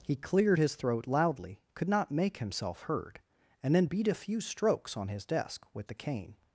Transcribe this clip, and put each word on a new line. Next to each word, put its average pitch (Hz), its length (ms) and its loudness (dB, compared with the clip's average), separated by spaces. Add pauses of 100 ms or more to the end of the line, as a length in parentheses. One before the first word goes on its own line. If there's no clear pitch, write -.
He 147 120 0
cleared 190 440 4
his 156 180 4
throat 117 320 0
loudly, 131 540 0 (120)
could 170 140 -2
not 202 240 2
make 180 260 0
himself 98 460 -4
heard, - 360 -6 (420)
and 143 140 4
then 180 100 6
beat 202 240 0
a 190 60 0
few 214 260 -4
strokes - 560 -2
on 98 120 -4
his 101 180 -6
desk - 480 -4
with 107 160 -10
the 110 60 -12
cane. 104 420 -8 (200)